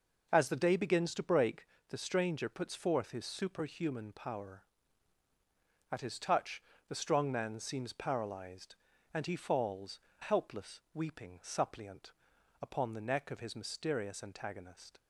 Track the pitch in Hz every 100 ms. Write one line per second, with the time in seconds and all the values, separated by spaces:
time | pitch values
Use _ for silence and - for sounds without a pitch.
0 | _ _ _ 165 143 143 175 185 190 175
1 | 170 - - 170 113 - - _ _ -
2 | - 185 180 151 120 - 180 - 180 151
3 | 110 120 - - 190 - 151 - 165 123
4 | 107 - 135 107 98 95 _ _ _ _
5 | _ _ _ _ _ _ _ _ _ 123
6 | 120 - - 170 - - _ - _ -
7 | - 147 143 123 110 110 - 135 120 -
8 | - 127 107 95 92 92 - - _ _
9 | _ 160 151 180 - 143 113 95 98 -
10 | _ _ - 208 - 107 - - _ 156
11 | 160 - 110 110 - - 139 - 98 92
12 | - _ _ _ _ _ - - 120 110
13 | 110 139 - 120 117 113 101 - 160 135
14 | 101 98 104 - 104 98 90 87 - -